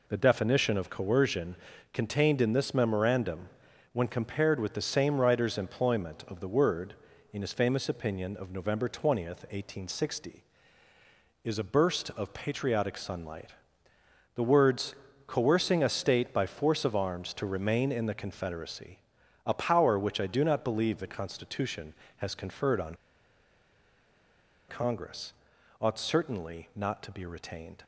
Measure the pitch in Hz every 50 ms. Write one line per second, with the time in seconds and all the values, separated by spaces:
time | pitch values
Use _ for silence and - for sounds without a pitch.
0 | _ _ 107 98 131 131 120 - 110 110 131 135 - - 107 98 90 - - -
1 | 95 95 117 135 139 117 - 95 85 87 90 - - - - - - _ - -
2 | 117 107 - 143 151 147 139 127 120 107 113 135 139 - - 131 120 113 110 104
3 | 107 117 127 131 110 92 80 82 90 - - - - - - - _ _ _ 120
4 | 123 113 - 123 113 - - 151 156 156 156 139 110 104 - 104 - - - 147
5 | 139 147 147 135 127 123 123 117 120 110 - 110 92 - - - 127 123 120 110
6 | 90 82 78 - - - 98 87 98 92 101 131 147 117 87 82 92 95 - -
7 | - - - - _ _ - 104 98 - - - 120 123 131 135 - - - -
8 | - 110 98 95 92 92 104 - 98 87 90 95 90 104 107 107 123 117 - -
9 | - 151 135 101 85 85 90 - - - - 101 98 - - 101 92 90 - -
10 | 156 147 - - - 90 - - _ _ _ _ _ _ _ _ _ _ _ _
11 | - - _ _ _ _ _ _ _ 117 107 104 104 90 - 143 160 180 - -
12 | - - - - 104 - - - - 147 123 - - 131 113 107 98 98 - -
13 | - - 95 87 82 78 78 85 - - - - _ _ _ _ _ _ _ _
14 | _ _ _ _ _ _ _ - 120 117 139 143 139 135 127 120 - - - -
15 | - - _ _ - - - 131 117 135 165 180 - - 190 170 143 117 - -
16 | - 147 127 120 123 - - 110 98 92 - - 143 156 156 - - 131 104 101
17 | 95 92 90 87 90 - - - 107 98 95 92 98 107 110 120 131 139 131 120
18 | 113 110 101 - - 98 - - - 92 87 82 80 - - - - - 95 _
19 | _ _ _ _ _ _ _ _ _ 117 110 - - - 170 170 165 127 107 98
20 | 101 101 - - 101 95 98 127 151 165 147 135 - 127 113 107 113 113 104 -
21 | 95 - - - 101 92 - - - - - - 139 120 - - 78 78 78 _
22 | - - _ _ 104 95 - - 98 95 - - 143 139 123 95 85 78 87 -
23 | _ _ _ _ _ _ _ _ _ _ _ _ _ _ _ _ _ _ _ _
24 | _ _ _ _ _ _ _ _ _ _ _ _ _ _ - - 120 120 117 -
25 | - - - - - - - _ _ _ _ _ _ _ _ _ 113 110 107 -
26 | - - - 165 170 - 123 95 82 82 85 82 82 - _ 101 104 101 107 -
27 | - - 95 98 92 87 85 78 - - 90 82 82 82 85 - -